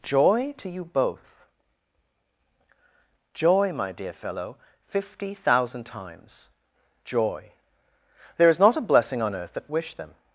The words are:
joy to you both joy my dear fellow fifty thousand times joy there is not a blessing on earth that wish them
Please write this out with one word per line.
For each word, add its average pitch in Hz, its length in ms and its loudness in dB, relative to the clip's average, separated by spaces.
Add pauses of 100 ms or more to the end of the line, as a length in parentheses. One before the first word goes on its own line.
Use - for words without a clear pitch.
joy 214 540 2
to - 120 -12
you 175 140 -10
both 127 600 -4 (1900)
joy 190 360 2
my 107 200 -6
dear 90 220 -8
fellow 92 440 -10 (260)
fifty 196 520 -8
thousand 123 480 0
times 92 680 -16 (560)
joy 110 460 -2 (840)
there 170 120 8
is 160 100 2
not 220 180 6
a 254 100 -6
blessing 123 340 2
on 104 140 -2
earth 90 180 -10
that - 160 -10
wish 160 240 -4
them 78 220 -14 (180)